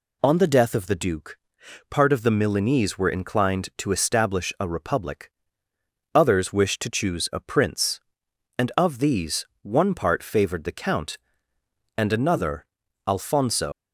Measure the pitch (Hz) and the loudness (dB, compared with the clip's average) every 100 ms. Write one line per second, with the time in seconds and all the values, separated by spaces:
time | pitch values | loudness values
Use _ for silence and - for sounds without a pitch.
0 | _ _ 131 170 180 135 117 113 95 92 | _ _ 2 2 4 4 4 0 -2 -4
1 | 95 78 - - _ _ - - _ - | -2 -4 -10 -20 _ _ -20 -20 _ 2
2 | 143 139 113 107 107 101 104 143 98 - | 2 4 2 2 2 2 2 2 0 0
3 | 92 92 - 110 95 95 90 - 104 95 | -2 -2 -2 0 2 0 -6 -8 -4 -2
4 | - 113 110 95 - - 95 85 - 139 | 0 0 0 -2 -4 -6 -4 -4 -2 -4
5 | 76 71 - _ _ _ _ _ _ _ | -4 -10 -16 _ _ _ _ _ _ _
6 | _ 147 143 95 92 101 98 - 120 - | _ 4 6 4 2 2 2 0 -6 -2
7 | 101 85 - - - 147 98 - - - | -2 -2 -6 -8 -2 0 0 -2 -4 -4
8 | _ _ _ _ _ - 123 - 175 120 | _ _ _ _ _ -4 -2 0 0 0
9 | 147 110 80 - - _ 101 120 196 180 | 0 0 -2 -6 -8 _ -2 0 2 0
10 | 90 82 - 110 98 87 78 - - 135 | 0 0 0 0 0 -2 -6 -6 -4 -4
11 | 76 - _ _ _ _ _ _ _ - | -6 -14 _ _ _ _ _ _ _ -4
12 | 107 110 147 156 85 73 _ _ _ _ | 0 2 2 0 -2 -6 _ _ _ _
13 | - 98 - 147 127 - 73 - _ | -4 -4 0 0 0 -2 -4 -8 _